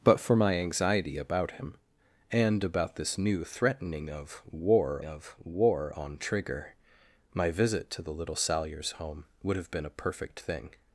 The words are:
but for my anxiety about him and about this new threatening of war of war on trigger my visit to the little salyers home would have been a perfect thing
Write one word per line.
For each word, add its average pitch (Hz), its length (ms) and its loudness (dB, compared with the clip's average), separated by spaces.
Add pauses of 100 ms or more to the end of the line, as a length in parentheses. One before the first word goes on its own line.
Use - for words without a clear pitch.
but 113 160 8
for - 160 4
my 104 200 6
anxiety 87 600 0
about 87 340 -2
him - 260 -12 (540)
and 110 320 4
about 87 320 0
this - 220 -4
new 95 260 0
threatening 82 640 -2
of 73 400 -10
war 80 540 2
of 78 380 -12
war 82 520 2
on 73 220 -8
trigger - 580 -4 (580)
my 87 180 2
visit 107 400 0
to - 100 -8
the 80 100 -8
little 78 240 -6
salyers 78 580 -2
home 76 320 -8 (160)
would 95 160 0
have 87 140 -6
been 78 140 -2
a 76 60 -8
perfect - 480 -6
thing 76 320 -6 (240)